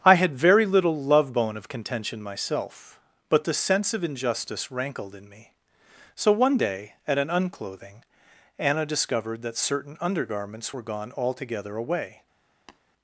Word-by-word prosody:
I 190 0 +11
had 180 -5 +2
very 185 - +7
little 175 -7 +3
love 150 -1 +5
bone 115 -3 0
of 105 -3 -11
contention 115 -4 -6
myself, 100 -1 -6 0.3
but - - +4
the - - -1
sense 195 +3 +2
of 220 -5 -3
injustice 130 -6 -3
rankled 125 -6 -6
in 100 0 -17
me. 105 +3 -22 0.6
So 210 - +4
one 255 +6 +4
day, 100 - -3
at 140 -2 +2
an 140 - 0
unclothing, 115 - -4 0.6
Anna 145 +3 +1
discovered 115 -7 -2
that 115 -1 -6
certain 145 +3 -1
undergarments 110 - -4
were 130 -3 -9
gone 105 +1 -7
altogether 125 -5 -4
away. 115 +1 -4
130 Hz, 145 wpm, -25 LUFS, 110-165 Hz, 0.6 s, I